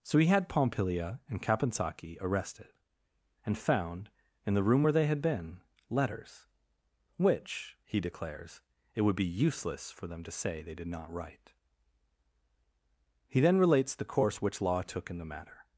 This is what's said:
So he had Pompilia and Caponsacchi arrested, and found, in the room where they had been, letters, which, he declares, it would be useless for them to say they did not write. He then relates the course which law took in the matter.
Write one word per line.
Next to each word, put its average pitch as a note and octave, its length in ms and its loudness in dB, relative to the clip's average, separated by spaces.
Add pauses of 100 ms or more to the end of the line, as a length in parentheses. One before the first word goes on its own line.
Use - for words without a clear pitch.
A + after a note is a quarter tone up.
So - 140 2
he D#3+ 100 6
had F#3+ 220 4
Pompilia F#2+ 800 0
and G2+ 120 -4
Caponsacchi F2+ 760 -2
arrested, F#2+ 500 -4 (760)
and G#2 120 -2
found, F#2 520 -2 (360)
in G2+ 80 0
the G2+ 100 4
room B2 200 6
where D3+ 120 4
they D#3 140 2
had D3 140 -2
been, F#2 400 -4 (280)
letters, - 580 -4 (720)
which, - 680 0
he - 140 0
declares, D#2+ 640 -8 (340)
it A2+ 60 -2
would G#2 140 4
be G2 100 2
useless F2+ 680 -2
for - 160 -10
them E2 160 -10
to E2 80 -10
say D#2+ 300 -6
they D#2 140 -10
did E2+ 120 -8
not E2 240 -8
write. E2 420 -12 (1700)
He C3 140 2
then F3+ 180 6
relates D3+ 360 4
the - 100 -8
course - 360 0
which G2+ 200 -2
law F2+ 200 2
took - 280 -8
in F2 100 -8
the E2 60 -10
matter. D#2 400 -14 (140)